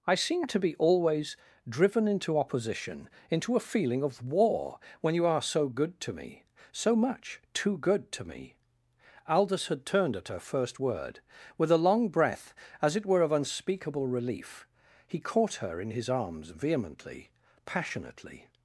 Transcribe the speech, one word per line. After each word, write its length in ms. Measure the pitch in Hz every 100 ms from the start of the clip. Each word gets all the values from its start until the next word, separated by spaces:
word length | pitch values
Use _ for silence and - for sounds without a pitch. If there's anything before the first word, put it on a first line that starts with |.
| -
I 80 |
seem 320 | 185 - 349 294
to 120 | 202
be 160 | 180
always 640 | 147 160 180 170 151 151 - - _ -
driven 380 | 113 196 226 214
into 300 | 202 - 156
opposition 680 | - 127 113 - - 76 73 - -
into 260 | 165 -
a 100 | 240
feeling 360 | - 233 131 123
of 220 | 143 - 123
war 520 | 165 220 90 69 - - -
when 140 | 160
you 140 | 170 170
are 160 | 156
so 260 | - 160 143
good 300 | 117 160 -
to 140 | -
me 300 | 82 65 - _ _ -
so 240 | - 214
much 460 | 226 254 - - - _
too 240 | - 208 180
good 340 | 160 104 -
to 100 | -
me!" 320 | 87 67 65 _ _ _ _ _ - - -
Aldous 400 | 165 196 190 -
had 180 | 147
turned 300 | - 196 170
at 140 | 98 -
her 140 | 92
first 400 | - 139 120 -
word. 400 | 131 92 65 - _ - - -
With 120 | 160
a 80 | 165
long 300 | 175 220 226
breath, 460 | 165 139 98 - - - -
as 160 | 151 185
it 100 | 202
were 140 | 185
of 100 | 160
unspeakable 760 | 151 139 - - 190 156 143 131
relief, 600 | 123 120 107 - - - _ _ _ _
he 140 | 165
caught 360 | - 226 220 -
her 240 | 95 82
in 100 | 107
his 180 | 113 113
arms 420 | 127 98 80 78
vehemently, 800 | 82 143 156 90 71 - - - _ _ _
passionately. 840 | - 185 156 - 67 - - - - _